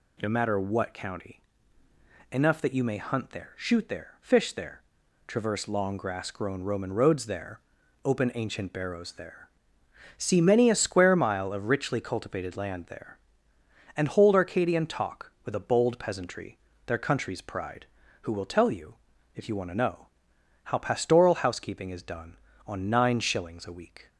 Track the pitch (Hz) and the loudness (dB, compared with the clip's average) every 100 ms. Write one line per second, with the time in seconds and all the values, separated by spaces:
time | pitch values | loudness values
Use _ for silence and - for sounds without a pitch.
0 | _ _ 104 117 113 101 95 113 107 - | _ _ -2 0 2 0 0 -2 -2 -6
1 | 101 90 - - _ _ _ _ _ _ | -10 -10 -14 -20 _ _ _ _ _ _
2 | _ - _ 127 156 156 139 131 120 104 | _ -20 _ 2 2 2 0 0 -2 -4
3 | - 135 - 87 - - - 233 - 87 | -4 -4 -4 -14 -16 -12 0 0 2 -10
4 | - _ - 247 - - 85 - _ _ | -10 _ 2 4 4 -8 -10 -14 _ _
5 | _ _ - 120 110 101 - 101 98 98 | _ _ -8 -4 -2 -4 -2 -2 -2 -4
6 | 95 90 - - 104 92 95 101 92 95 | -6 -8 -10 -6 -6 -4 -4 -4 -2 2
7 | 143 151 110 92 - 107 _ _ _ _ | 4 4 -2 -8 -8 -16 _ _ _ _
8 | 135 135 123 120 110 - 95 92 92 87 | -2 0 0 -2 -6 -6 -8 -6 -8 -8
9 | 87 - 82 - - _ _ _ _ _ | -14 -14 -18 -18 -20 _ _ _ _ _
10 | - - - 180 170 226 240 202 - 180 | -20 -10 2 4 6 8 6 4 2 6
11 | 185 185 117 98 95 101 104 139 - 123 | 6 6 2 0 -4 -6 0 0 0 -6
12 | - 113 - 98 92 87 101 90 82 - | -4 -6 -4 -8 -6 -6 -6 -6 -10 -16
13 | - - _ _ _ _ _ _ - - | -16 -20 _ _ _ _ _ _ -12 -2
14 | 147 - 208 190 180 185 175 165 156 - | 2 6 8 6 2 0 2 0 -2 -4
15 | 98 - - _ - 104 - 120 123 113 | -6 -6 -20 _ -8 -8 2 4 4 -2
16 | - 95 85 - - - _ _ - 117 | -8 -8 -10 -12 -14 -18 _ _ -4 -4
17 | - 135 - 92 - 92 76 - - _ | 0 -2 -2 -10 -8 -8 -8 -14 -20 _
18 | _ _ - 104 95 - 240 104 76 - | _ _ -6 -4 0 2 2 0 -12 -20
19 | _ _ _ - - 101 87 95 120 87 | _ _ _ -14 -6 -6 -4 0 0 -2
20 | - _ _ _ _ _ - 135 - 117 | -20 _ _ _ _ _ -4 -4 -2 -4
21 | - 165 180 165 127 - - 98 92 90 | 4 6 6 4 0 -2 -8 -8 -8 -10
22 | - 85 82 85 _ _ - 98 98 120 | -10 -12 -12 -20 _ _ -10 -6 2 4
23 | 123 120 - 110 87 85 - 87 82 - | 4 2 0 -4 -6 -14 -14 -14 -16 -20
24 | - | -20